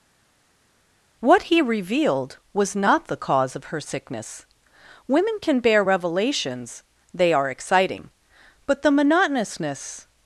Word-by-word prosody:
What 340 Hz, -, +6 dB
he 335 Hz, -1 st, +3 dB
revealed 220 Hz, -, -2 dB, 0.2 s
was 200 Hz, 0 st, -1 dB
not 295 Hz, +11 st, +2 dB
the -, -, -6 dB
cause 130 Hz, -1 st, -1 dB
of -, -, -12 dB
her -, -, -8 dB
sickness: -, -, -11 dB, 0.6 s
women 380 Hz, -, +1 dB
can 305 Hz, -6 st, +1 dB
bear 220 Hz, -4 st, +4 dB
revelations 180 Hz, -, -2 dB, 0.3 s
they 175 Hz, -2 st, +3 dB
are 135 Hz, 0 st, +1 dB
exciting: 185 Hz, +8 st, -1 dB, 0.6 s
but 280 Hz, 0 st, -1 dB
the 300 Hz, -, +4 dB
monotonousness. 280 Hz, -, 0 dB
210 Hz, 115 wpm, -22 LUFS, 175-295 Hz, 0.6 s, What